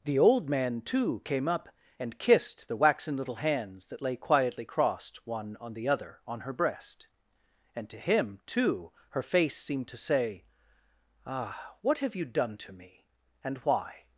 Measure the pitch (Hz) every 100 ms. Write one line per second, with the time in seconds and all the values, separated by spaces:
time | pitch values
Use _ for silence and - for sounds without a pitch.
0 | 147 135 185 254 147 139 127 117 - 262
1 | 220 113 - 135 143 175 - _ _ _
2 | 120 - - 220 - - - 110 151 147
3 | - 135 127 113 156 139 104 95 - -
4 | 135 127 - 147 123 117 113 - 131 95
5 | - - - 113 107 107 117 110 120 139
6 | 87 - - 117 120 123 143 95 - -
7 | - _ _ _ _ _ _ - 110 107
8 | - 214 113 98 - 240 240 104 85 _
9 | _ 139 - 180 151 - - 139 123 123
10 | - 143 117 95 _ _ _ _ _ _
11 | _ _ 131 131 107 - - - 233 302
12 | 277 190 143 143 120 104 - 95 90 -
13 | _ _ _ _ 135 131 147 117 - -
14 | _